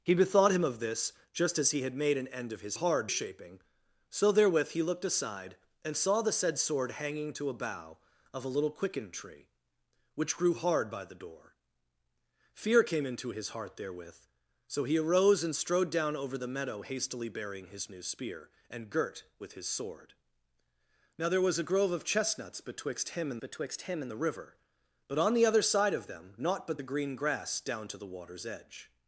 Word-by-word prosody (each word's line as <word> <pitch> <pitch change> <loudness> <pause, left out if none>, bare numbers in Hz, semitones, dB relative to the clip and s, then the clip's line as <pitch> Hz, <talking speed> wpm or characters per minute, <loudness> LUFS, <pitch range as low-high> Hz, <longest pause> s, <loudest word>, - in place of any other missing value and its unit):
He 175 - +5
bethought 190 +2 +7
him 180 -2 +3
of 125 -8 0
this 115 -1 -1 0.2
just 175 -1 +2
as 145 - +7
he 145 -3 -1
had 130 -1 -3
made 145 +1 +2
an 130 -1 -4
end 125 -2 -8
of 110 - -8
his 105 0 -4
hard 175 +5 +1
shaping, 90 +2 -4 0.5
so 205 +1 +4
therewith 195 -8 +5
he 165 - 0
looked 175 +2 -2
aside 95 - -1 0.3
and 155 -1 -4
saw 195 +8 +4
the 220 -1 +1
said 160 -6 +2
sword 130 -3 +1
hanging 150 0 -5
to 145 0 -4
a 135 - -3
bough 80 -8 -7 0.4
of 130 -1 -7
a 135 - -4
little 145 +3 +1
quicken 150 - -4
tree, 85 - -12 0.7
which 155 0 -1
grew 175 0 +4
hard 170 0 +1
by - - -7
the - - -16
door. - - -17 1.0
Fear 230 +2 +6
came 155 -4 -1
into 125 -1 -5
his 110 -3 -6
heart 110 -3 -9
therewith, 90 -3 -11 0.4
so 145 - -2
he 155 +5 +2
arose 180 +3 +5
and 160 -2 -1
strode 175 +3 +2
down 155 -2 0
over 135 -1 -5
the 125 -1 -6
meadow 130 -5 -5
hastily 125 -2 -4
bearing 100 -4 -8
his 100 +2 -7
new 95 -3 -15
spear, 85 - -6 0.2
and 115 -3 -10
girt - - -2
with - - -13
his - - -6
sword. - - -5 1.0
Now 165 +1 0
there 185 +1 +3
was 180 -3 +3
a 170 - 0
grove 190 +2 +3
of 175 - -3
chestnuts 215 0 0
betwixt - - -5
him 165 -4 -3
and 120 -3 -7
betwixt 115 - -7
him 180 -4 -4
and 130 - -7
the 110 - -8
river, - - -4 0.5
but 140 - -5
on 210 +8 +4
the 230 -1 +7
other 220 -1 +6
side 205 0 +4
of - - -4
them 90 +3 -14
naught 185 +2 -1
but 155 -3 -4
the 140 - -7
green 140 +1 -3
grass 150 +3 -1
down 110 -3 -5
to - - -8
the 100 - -11
water's 90 -1 -11
edge. - - -11
145 Hz, 200 wpm, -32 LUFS, 120-175 Hz, 1.0 s, bethought